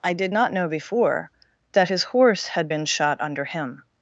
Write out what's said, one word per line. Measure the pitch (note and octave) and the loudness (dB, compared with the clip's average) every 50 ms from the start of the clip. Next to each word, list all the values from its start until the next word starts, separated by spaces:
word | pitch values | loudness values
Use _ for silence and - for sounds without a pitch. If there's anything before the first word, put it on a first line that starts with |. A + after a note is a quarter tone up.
| - | -2
I | F3+ F3 | -2 -2
did | F3 F#3+ F#3 | -2 -2 0
not | G3+ G#3+ B3 - F#3 | 2 0 0 0 0
know | F#3 F3+ D#3+ | -2 -2 -2
before | D#3 D#3 - - - A#3+ A3+ D#3+ B2+ E2 - - _ _ _ _ _ _ _ _ - | -4 -6 -6 -4 0 2 2 2 2 -2 -4 -8 _ _ _ _ _ _ _ _ 2
that | G3+ F#3 | 2 2
his | F3 F#3+ F3+ - | 4 0 -4 -4
horse | - - B3 C4 A#3+ G3+ - - - | 0 4 6 6 6 4 2 -4 -4
had | - F3 E3 | -4 -4 -2
been | D3+ D#3 - D#3 | -2 -4 -4 -2
shot | D3 - - D3+ D3 C#3+ - | -4 -2 0 0 0 0 -2
under | D3+ D3+ D3 C#3 C#3 | -4 -6 -4 -6 -6
him. | - - E3+ D3 B2 C3+ C#3+ _ _ _ _ | -6 -6 -6 -6 -6 -8 -14 _ _ _ _